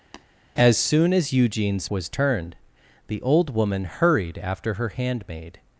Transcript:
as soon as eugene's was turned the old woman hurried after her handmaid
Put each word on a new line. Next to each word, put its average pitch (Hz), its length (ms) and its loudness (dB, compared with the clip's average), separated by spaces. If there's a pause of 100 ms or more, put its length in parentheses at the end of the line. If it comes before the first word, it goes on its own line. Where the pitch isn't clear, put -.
(560)
as 120 220 6
soon 165 340 2
as 180 200 0
eugene's 107 580 2
was 95 180 -4
turned 107 460 -2 (500)
the 107 160 -6
old 151 300 2
woman 101 320 0
hurried 90 560 0
after 95 340 -4
her 110 160 -4
handmaid 95 680 -8 (200)